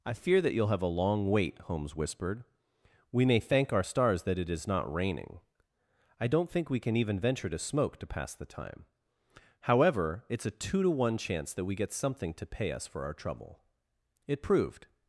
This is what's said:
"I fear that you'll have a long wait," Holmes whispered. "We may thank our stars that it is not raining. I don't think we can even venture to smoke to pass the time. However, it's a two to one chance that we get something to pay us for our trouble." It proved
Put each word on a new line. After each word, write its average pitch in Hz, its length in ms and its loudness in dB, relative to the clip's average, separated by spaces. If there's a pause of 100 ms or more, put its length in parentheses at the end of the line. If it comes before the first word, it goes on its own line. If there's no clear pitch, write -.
"I 120 80 -4
fear 180 280 4
that 151 120 2
you'll 107 200 2
have 92 80 0
a 87 180 0
long 101 300 2
wait," 101 300 2
Holmes 73 360 -6
whispered. 92 480 -4 (680)
"We 123 120 4
may 127 160 6
thank 135 320 2
our 98 120 2
stars 110 400 2
that 92 160 0
it 87 120 -2
is 82 160 -4
not 73 260 -2
raining. 80 500 -4 (800)
I 117 80 -2
don't 165 220 2
think 170 200 -2
we 127 100 0
can 113 160 0
even 107 240 0
venture 117 300 -2
to 80 80 -4
smoke - 400 -2
to - 80 -12
pass - 280 -8
the - 120 -14
time. - 400 -14 (760)
However, 120 680 4
it's 120 160 -4
a 110 40 0
two - 320 -2
to 185 80 4
one 120 280 2
chance 80 360 -4
that 90 120 -4
we 98 100 -2
get 98 160 -2
something 127 420 -4
to - 120 -8
pay 90 260 -4
us 62 160 -6
for 71 160 -8
our 76 100 -6
trouble." 57 480 -10 (640)
It 143 160 -4
proved 110 460 0 (200)